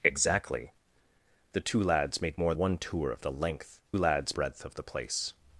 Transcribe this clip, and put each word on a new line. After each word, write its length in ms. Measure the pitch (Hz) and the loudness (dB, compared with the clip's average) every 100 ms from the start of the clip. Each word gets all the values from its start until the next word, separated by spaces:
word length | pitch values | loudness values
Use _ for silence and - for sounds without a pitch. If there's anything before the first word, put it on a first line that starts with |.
"Exactly." 680 | - - - 101 - 60 60 _ _ _ _ _ _ _ _ | 2 4 2 2 0 -6 -8 _ _ _ _ _ _ _ _
The 100 | 98 | -4
two 180 | - 117 | 0 2
lads 440 | 95 78 71 - | 4 4 2 -2
made 160 | 85 76 | -4 2
more 160 | 85 82 | 2 4
one 220 | 92 90 | 2 0
tour 320 | - 87 71 | -2 -2 -2
of 100 | 60 | -2
the 100 | - | -4
length 500 | 67 82 73 - - _ | -2 -2 -2 -10 -20 _
lads 440 | 98 85 73 69 | 2 4 2 0
breadth 320 | - 69 - | -2 -2 -4
of 120 | 73 - | -12 -10
the 80 | |
place. 500 | - 69 60 - - - - | -8 -8 -6 -6 -6 -10 -20